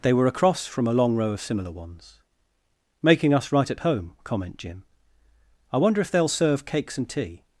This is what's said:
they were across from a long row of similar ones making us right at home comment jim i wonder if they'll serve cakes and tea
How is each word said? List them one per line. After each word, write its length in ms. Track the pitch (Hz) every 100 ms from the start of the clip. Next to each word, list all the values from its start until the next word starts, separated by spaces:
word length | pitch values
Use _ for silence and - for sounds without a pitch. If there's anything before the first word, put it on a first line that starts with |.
they 120 | 127
were 140 | 123 127
across 380 | - 185 175
from 220 | - - 117
a 60 |
long 220 | 120 123
row 160 | 117 110
of 100 | 104
similar 300 | - 107 90
ones 480 | 85 82 85 - _ _ _ _ _ _ _ _ _
making 300 | 156 160 151
us 180 | 143 -
right 180 | 143 131
at 120 | -
home 340 | 170 123 85 -
comment 340 | - 110 90 -
jim 260 | 90 90 _ _ _ _ _ _ _ _ _
i 60 | 127
wonder 240 | 196 208
if 80 | 185
they'll 180 | 180 160
serve 380 | - 160 139
cakes 320 | - 156 - -
and 100 | 120
tea 360 | 147 95 85 _ _